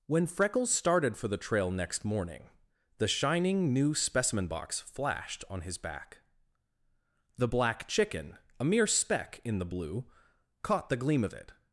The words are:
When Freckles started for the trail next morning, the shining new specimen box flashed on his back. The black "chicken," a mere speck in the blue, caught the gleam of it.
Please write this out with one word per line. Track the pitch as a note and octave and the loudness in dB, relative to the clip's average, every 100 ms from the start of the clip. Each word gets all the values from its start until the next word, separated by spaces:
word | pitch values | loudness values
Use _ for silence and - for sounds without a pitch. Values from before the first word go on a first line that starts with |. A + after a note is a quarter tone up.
| - | 0
When | D#3+ | 0
Freckles | E3+ - G3+ B3+ B3 | 0 2 2 2 2
started | - F3 F3 C#3 | 2 4 4 4
for | G#2 G#2+ | 0 -2
the | G2 | -2
trail | - G#2+ F#2 | 0 2 2
next | F#2 F2 - | 0 -2 -2
morning, | G#2 G#2 F2 C#2 - _ _ _ _ _ | -2 -2 -2 -8 -18 _ _ _ _ _
the | G#2+ | 0
shining | - C#3 E3+ F3+ G3 E3+ | 2 2 2 2 2 2
new | B2+ C#3+ | 4 2
specimen | D#3 - B2+ - G#2+ F2+ | 2 0 2 2 0 -2
box | E2 - - | -6 -6 -8
flashed | - - C#3 - - - - | -8 -4 -4 -4 -8 -14 -10
on | F#2+ | -8
his | F2 E2+ | -8 -8
back. | E2+ D2+ - - _ _ _ _ _ _ _ _ _ _ _ - | -8 -10 -14 -20 _ _ _ _ _ _ _ _ _ _ _ -2
The | |
black | B2 B2 A#2 A2+ - | 0 2 0 -2 -2
"chicken," | - G#3 E2 D2 - _ - | 0 0 -2 -10 -16 _ -4
a | |
mere | C#3 A3 G#3+ | 2 4 4
speck | - - E3+ - - | 2 0 -2 -4 -10
in | A#2 G2+ | -4 -2
the | |
blue, | F2 F2+ D#2 G2+ C3 - _ _ _ _ | -2 -4 -4 -6 -8 -20 _ _ _ _
caught | - G3 - | -2 -2 0
the | B2 | -2
gleam | C3 D3 | 2 2
of | G2 | 0
it. | G#1 - - _ | -4 -18 -20 _